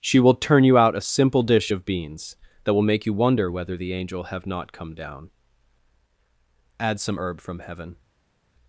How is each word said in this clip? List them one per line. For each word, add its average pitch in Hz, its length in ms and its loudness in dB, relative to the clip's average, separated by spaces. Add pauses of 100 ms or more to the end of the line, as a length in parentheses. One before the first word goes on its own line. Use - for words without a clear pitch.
She - 180 4
will 127 140 6
turn 135 320 4
you 127 120 6
out 113 180 4
a 101 60 -6
simple 131 420 0
dish 113 280 2
of 95 160 -4
beans 82 500 -8 (280)
that 107 100 0
will 104 80 2
make 107 240 0
you 110 80 -2
wonder 110 380 0
whether 90 260 -8
the 90 160 -6
angel 92 300 -8
have 92 240 -10
not 90 240 -8
come 80 240 -14
down 76 340 -14 (1500)
add 107 200 -2
some 104 200 -6
herb 87 220 -8
from 87 200 -12
heaven. 85 360 -14 (720)